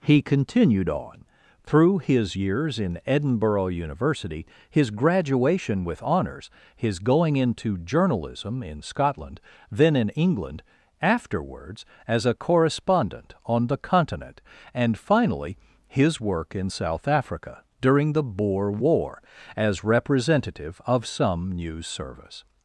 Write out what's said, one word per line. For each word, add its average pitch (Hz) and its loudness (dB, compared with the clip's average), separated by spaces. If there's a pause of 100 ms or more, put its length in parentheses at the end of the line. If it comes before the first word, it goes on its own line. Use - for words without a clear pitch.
He 147 6
continued 135 2
on 71 -8 (380)
through 170 4
his 120 0
years 107 -2
in 87 -4
Edinburgh 110 2
University, 85 -6 (220)
his 143 2
graduation 135 0
with 82 -6
honors, 113 -4 (260)
his 107 -4
going 143 2
into 117 0
journalism 107 -2
in 76 -12
Scotland, 98 -6 (300)
then 147 4
in 113 2
England, 104 -2 (380)
afterwards 92 -4 (220)
as 113 0
a 120 2
correspondent 165 0 (100)
on 117 0
the 135 -2
Continent, - -2 (320)
and 120 0
finally 92 0 (320)
his 147 2
work 92 -4
in 95 -2
South 82 -4
Africa - -4 (180)
during 143 4
the 151 0
Boer 101 -2
War 110 0 (360)
as 107 0
representative 120 0
of 120 0
some 92 -2
news 82 -6
service. - -12 (200)